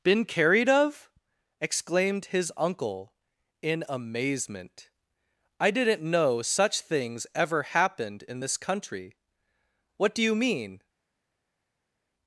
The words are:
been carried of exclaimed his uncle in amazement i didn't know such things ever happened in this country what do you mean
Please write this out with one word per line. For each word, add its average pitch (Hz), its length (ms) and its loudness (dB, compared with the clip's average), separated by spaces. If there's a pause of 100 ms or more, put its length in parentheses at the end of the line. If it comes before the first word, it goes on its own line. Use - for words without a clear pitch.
been 208 220 4
carried 180 420 4
of 285 440 2 (480)
exclaimed 185 640 0
his 180 320 -2
uncle 110 560 -4 (480)
in 160 260 -2
amazement 120 1000 -6 (720)
i 185 100 2
didn't 220 320 0
know 156 400 2
such 196 400 0
things 120 540 -4
ever 156 280 0
happened 120 600 0
in 127 180 -10
this 131 180 -6
country 104 600 -8 (800)
what 202 180 0
do 226 80 2
you 220 120 2
mean 139 480 -2 (1400)